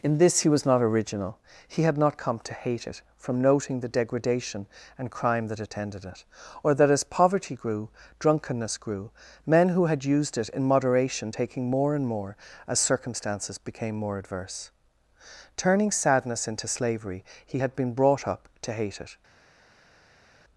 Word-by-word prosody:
In 150 +1 +2
this 175 +1 +7
he 160 - +4
was 150 -2 +3
not 130 -2 +5
original; 110 -4 -1 0.3
he 160 - -1
had 160 -2 +3
not 150 -1 +2
come 125 -3 -3
to - - -10
hate 120 -1 -5
it - - -11 0.2
from 125 -1 -3
noting 135 -1 +3
the 125 - -5
degradation 120 -3 -2 0.3
and 125 -4 -8
crime 115 0 0
that 110 0 -7
attended 105 -2 -8
it, 90 - -15 0.4
or 150 - +5
that 145 0 +6
as 145 -1 +4
poverty 185 -3 +2
grew, 110 -2 -5 0.3
drunkenness 140 -8 0
grew, 105 0 -8 0.3
men 165 +4 +6
who 180 0 +3
had 155 -4 0
used 140 -2 +1
it 110 - -3
in 135 - -4
moderation 130 -4 +2
taking 125 +2 -4
more 140 +3 +2
and 140 -4 -1
more 100 -3 -6 0.3
as - - +2
circumstances 100 -4 -1
became 110 +1 -8
more 105 -2 -4
adverse, 95 -1 -9 0.9
turning 200 +3 +3
sadness 130 - +2
into 110 0 -6
slavery: 110 -5 -3 0.2
he 135 - -5
had 135 -1 -2
been 125 -3 -2
brought 135 +2 +3
up - - -5
to 120 0 -6
hate 105 -3 -6
it. - - -15
125 Hz, 165 wpm, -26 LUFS, 110-140 Hz, 0.9 s, this